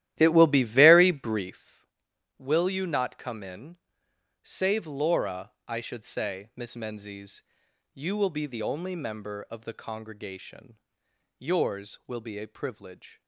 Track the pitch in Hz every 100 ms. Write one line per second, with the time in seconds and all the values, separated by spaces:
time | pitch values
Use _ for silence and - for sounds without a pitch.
0 | _ _ 160 165 160 139 117 117 151 170
1 | 185 147 117 110 90 - - - _ _
2 | _ _ _ _ 131 160 180 190 185 143
3 | 127 - 131 110 95 92 147 175 _ _
4 | _ _ _ _ - - 185 214 160 139
5 | 156 165 104 92 98 _ - 117 - 120
6 | - - 107 95 104 - 120 120 110 107
7 | 101 101 101 - _ _ _ _ _ 135
8 | 156 208 196 151 147 120 107 147 185 180
9 | 123 107 104 104 - 113 107 110 - 110
10 | 110 104 104 95 - - - 113 _ _
11 | _ _ _ _ 131 180 127 101 101 -
12 | - 120 110 101 107 - 135 110 95 90
13 | - -